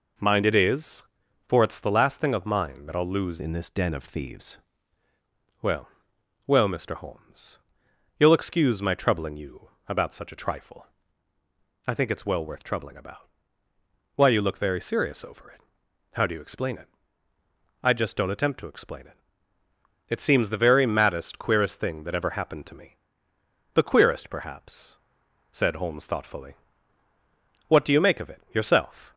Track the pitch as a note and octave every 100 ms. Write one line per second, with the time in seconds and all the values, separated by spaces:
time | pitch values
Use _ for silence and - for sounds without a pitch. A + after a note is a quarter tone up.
0 | _ _ G2+ G2+ G#2 G#2+ F#2 C#3 - -
1 | _ _ _ _ _ B2 A2 - G#2 G#2
2 | C3+ - D3 A2 F#2+ G#2 D#2+ C2+ C#2+ F2
3 | F2+ G2 F#2 D#2 D2+ E2 - - F2+ C#2+
4 | - E2+ C2 G1+ - - _ _ _ _
5 | _ _ _ _ _ _ G#2 D2+ - _
6 | _ _ _ _ - C#3 G#2 F2 - F2
7 | D2+ - _ - - - _ _ _ _
8 | _ _ D3+ - - F3 C#3 G2+ G2 F#2
9 | - E2+ D#2+ D2+ D2 - - _ - F#2
10 | E2 - - E2 - D2 - - - _
11 | _ _ _ _ _ _ _ _ - A#2
12 | A#2+ G#2 G#2 F2+ D#2 D2 - F#2 C#2+ C2+
13 | C2+ - _ _ _ _ _ _ _ _
14 | _ - C#3 A2 G2 - G2+ F#2 - A3+
15 | F#2+ C#2+ - - - - _ _ _ _
16 | _ - G2 E2 D2 - C3 A2+ - _
17 | _ _ _ _ _ _ _ _ B2+ A#2+
18 | A2 - F#2+ G2+ D3 C3 D#2 - - C#2+
19 | C2 _ _ _ _ _ _ _ _ _
20 | _ A#2 - C3+ G#2+ G#2 A#2+ C3+ C3 G#2+
21 | G#2+ E2+ - - - G#2+ G2+ - G2 D#2
22 | D#2 F2 E2+ - F2+ D#2 - - - _
23 | _ _ _ _ _ _ _ - - B3+
24 | A2 D2 - D#2 - C#2 - - - _
25 | _ _ _ _ _ - F#2 E2 F2+ D2+
26 | - D2+ - D2 C2+ - _ _ _ _
27 | _ _ _ _ _ _ _ D3+ C#3+ C#3+
28 | G3 - E2 - _ A2 - D3 C2+ -
29 | -